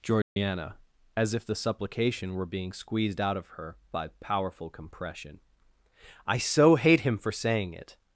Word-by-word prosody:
Georgiana, 100 -6 -1 0.4
as 110 0 +1
if 115 - -3
the 110 - -3
supplication 110 -2 -2
were 95 0 -3
being 95 +1 -7
squeezed 110 -2 -3
out 100 -1 0
of 95 - -10
her - - -13
by - - -4
powerful 95 -5 -4
compression. 80 -2 -12 0.8
'I 130 - +1
so 155 +6 +8
hate 160 +1 +7
him 120 -7 0
for 110 - -3
saying 105 -5 -1
it! - - -18
105 Hz, 155 wpm, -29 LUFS, 95-115 Hz, 0.8 s, so